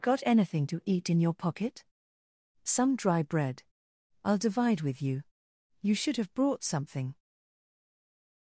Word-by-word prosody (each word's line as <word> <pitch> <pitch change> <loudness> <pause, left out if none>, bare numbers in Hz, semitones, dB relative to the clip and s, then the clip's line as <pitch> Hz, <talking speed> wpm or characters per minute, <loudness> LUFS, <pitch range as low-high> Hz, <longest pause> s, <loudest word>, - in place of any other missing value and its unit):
Got 255 +1 +2
anything 180 -11 +4
to 165 +3 -5
eat 185 -2 0
in 170 -1 +4
your 170 0 +3
pocket?" 190 - -4 0.8
"Some 260 +1 +3
dry 180 -8 +2
bread. 145 -4 -2 0.6
I'll 205 +1 +3
divide 225 -1 +2
with 140 -3 -3
you. 135 0 -2 0.6
You 210 +1 +3
should 290 +8 0
have 215 -5 -3
brought 265 +1 +1
something." 140 -4 -3
180 Hz, 135 wpm, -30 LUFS, 155-230 Hz, 0.8 s, anything